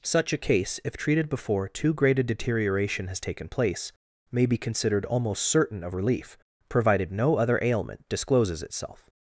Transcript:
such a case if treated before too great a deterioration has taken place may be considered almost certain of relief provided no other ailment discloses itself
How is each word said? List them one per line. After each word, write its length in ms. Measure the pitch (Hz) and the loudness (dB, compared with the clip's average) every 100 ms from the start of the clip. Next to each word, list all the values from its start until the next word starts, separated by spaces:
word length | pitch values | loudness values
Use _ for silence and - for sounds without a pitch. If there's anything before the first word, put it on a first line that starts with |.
such 300 | - 165 156 | 0 0 0
a 40 | 156 | -4
case 420 | - 104 95 - | 2 2 0 -6
if 140 | 127 - | -8 -4
treated 320 | - 156 156 | 0 0 0
before 400 | 135 - 98 98 | -4 -2 -2 -2
too 240 | - 151 | -2 -2
great 240 | 156 135 131 | 4 4 4
a 60 | |
deterioration 800 | 120 110 - 117 104 98 101 - 92 | 0 -2 0 0 2 2 0 -2 -6
has 120 | 95 | -6
taken 280 | - - - | -8 -8 -6
place 440 | - 113 85 - _ _ _ _ | 0 0 0 -10 _ _ _ _
may 160 | 123 123 | 0 2
be 100 | 120 | 2
considered 480 | - 113 110 101 | 0 -2 0 0
almost 400 | 98 123 117 98 | 0 -2 0 -2
certain 380 | - 156 - 101 | 2 2 2 -4
of 120 | 87 | -6
relief 440 | 92 104 123 - - _ _ _ | -2 0 -2 -4 -20 _ _ _
provided 420 | 123 113 98 87 | 2 4 2 0
no 240 | 98 131 147 | 0 2 2
other 220 | 117 120 | 2 2
ailment 440 | 120 113 - 52 _ | 2 0 -4 -10 _
discloses 560 | 98 - 127 104 80 | -6 2 2 4 -2
itself 460 | - - - - _ _ | -8 -10 -10 -14 _ _